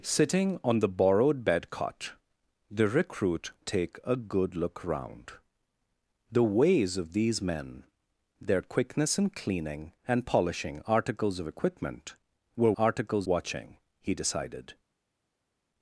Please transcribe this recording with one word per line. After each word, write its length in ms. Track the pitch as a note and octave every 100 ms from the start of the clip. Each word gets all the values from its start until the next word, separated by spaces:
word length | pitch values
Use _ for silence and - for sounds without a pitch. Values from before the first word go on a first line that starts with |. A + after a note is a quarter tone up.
Sitting 560 | - - D3+ F#2 F#3+ -
on 160 | B2+ A2+
the 100 | G2+
borrowed 560 | F#2 F#2+ G2 C3+ C#3
bed 240 | G2+ E2+ -
cot, 440 | - - - - - _ _ _ _ _
the 160 | G#2 G#2+
recruit 640 | C3+ F#3 - F#2+ E2 - _
take 400 | - G2 F2 -
a 120 | - B2+
good 400 | G#2 G2+ F#2 F2
look 280 | E2+ -
round. 500 | F2 D2 A#1 A1+ - - _ _ _ _ _ _ _ _ _
The 100 | A#2
ways 560 | A2 G2+ D#3+ F#3 F#2+ F#2
of 140 | E2
these 280 | F#2+ A2+ A2
men, 440 | F#2 D#2+ C2+ B1+ - _ _ _ _ _
their 180 | G2 F#2
quickness 600 | - - B2 - D3+ -
in 100 | G3+
cleaning 640 | - - F#2 D2+ D2 D#2 _ -
and 180 | B2 B2
polishing 560 | A#2 F2 - E2+ D2 -
articles 520 | A2+ - G#2+ G#2+ F#2
of 80 | D#2
equipment, 680 | - - - D2+ B1+ - - _ _ _ -
were 160 | A#2 G2+
articles 520 | A2 A2 A2+ G#2+ F#2
watching, 520 | E2+ - C#2 A1 - _ _
he 140 | -
decided. 600 | F#2+ E2+ E2 C2 B1+ B1+ - _ _ _ _ _ _ _ _ _ _